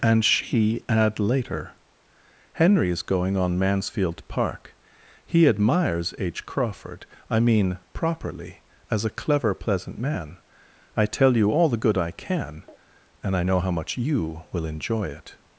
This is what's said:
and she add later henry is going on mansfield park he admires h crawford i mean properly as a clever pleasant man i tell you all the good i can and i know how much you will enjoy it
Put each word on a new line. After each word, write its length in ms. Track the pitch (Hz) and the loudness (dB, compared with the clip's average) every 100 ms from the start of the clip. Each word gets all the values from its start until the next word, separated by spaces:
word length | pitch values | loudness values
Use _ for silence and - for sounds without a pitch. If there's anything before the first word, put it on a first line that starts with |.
and 220 | 117 113 | 4 4
she 580 | 110 - - 120 107 113 - | 2 0 0 0 2 -2 0
add 300 | 113 110 107 | 2 2 0
later 540 | 104 135 - 78 - - _ _ _ _ _ _ _ | 0 0 -2 -8 -8 -16 _ _ _ _ _ _ _
henry 360 | - 170 196 92 | 2 4 6 4
is 140 | 85 | 0
going 340 | - 95 92 98 | 0 0 2 2
on 220 | 90 90 | 0 2
mansfield 680 | 95 98 - - 90 85 - | 2 0 -2 -2 -2 -2 -6
park 480 | - 101 - - _ _ _ - - | -2 -2 -4 -16 _ _ _ -20 -20
he 220 | - 165 156 | -2 4 4
admires 680 | 107 104 165 143 85 85 - | 4 2 2 0 -2 -4 -4
h 280 | 92 - | -6 -6
crawford 600 | - - 117 98 - 90 - - - | -8 -4 -4 -4 -14 -16 -18 -20 -2
i 100 | 113 | 2
mean 380 | 120 110 92 92 _ | 4 4 2 -2 _
properly 720 | - 165 165 85 80 92 - _ _ _ | -4 -4 -4 -8 -10 -12 -16 _ _ _
as 160 | 107 | -2
a 40 | 107 | -2
clever 440 | - - 147 117 | -4 -2 0 0
pleasant 460 | 92 - 95 - - | -2 -2 -2 -2 -6
man 400 | 139 139 78 87 _ _ _ _ _ - | -4 -4 -8 -14 _ _ _ _ _ -2
i 100 | 107 | -2
tell 300 | - 135 120 | 4 4 4
you 160 | 104 | 2
all 180 | 139 165 | 2 2
the 80 | 113 | 2
good 200 | 113 98 | 2 2
i 140 | 85 | -2
can 520 | - - 180 73 78 - - _ _ _ _ | -6 -6 -4 -4 -10 -18 -20 _ _ _ _
and 140 | 101 92 | -2 0
i 80 | |
know 160 | 90 92 | 2 0
how 120 | 92 | 0
much 260 | 85 80 - | -2 -4 -4
you 460 | 127 135 80 80 - | -2 0 -2 -6 -6
will 140 | 87 80 | -4 -4
enjoy 420 | 78 - 113 85 | -6 -4 -2 -4
it 300 | 71 - - _ | -8 -16 -20 _